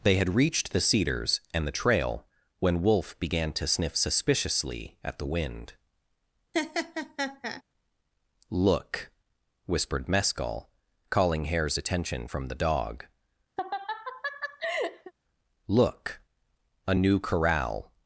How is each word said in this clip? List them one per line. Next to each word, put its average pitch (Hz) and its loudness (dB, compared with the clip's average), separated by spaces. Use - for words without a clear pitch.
They 98 6
had 92 2
reached 143 2
the 90 2
cedars 65 0
and 80 2
the 71 -2
trail 69 0
when 87 4
Wolf 98 2
began 80 0
to - -4
sniff - 0
suspiciously - -2
at - -8
the 71 -4
wind. 67 -4
"Look!" - 0
whispered 73 -2
Mescal, 65 -2
calling 82 2
Hare's 78 0
attention 78 -4
from 67 -6
the 62 -6
dog. 62 -2
"Look! - 0
A 95 2
new 95 6
corral!" 78 0